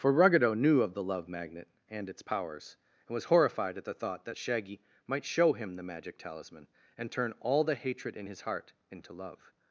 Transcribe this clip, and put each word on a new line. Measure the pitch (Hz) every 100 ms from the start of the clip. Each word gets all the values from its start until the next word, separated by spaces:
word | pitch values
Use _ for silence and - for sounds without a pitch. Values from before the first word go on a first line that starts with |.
For | 139
Ruggedo | 139 185 175 120
knew | 110 143 143
of | 104
the | 92
Love | 95 92 85
Magnet | 87 82 82 - _ _
and | 107 95
its | 92
powers | - 107 85 76 - - _ _ -
and |
was | 117 -
horrified | 170 147 - 95 92
at |
the | 107
thought | - 107 90 -
that | -
Shaggy | - 120 98 104 _ _ -
might | 139
show | - - 170
him | 110 104
the | 90
magic | 90 85 90 -
talisman | 87 80 78 80 73 _ _ -
and | 117
turn | - 120 -
all | 120 143
the | 151
hatred | 135 131 123 120 -
in | 98
his | 95
heart | - 95 - _ _
into | 92 -
love. | 87 92 76 _ _ _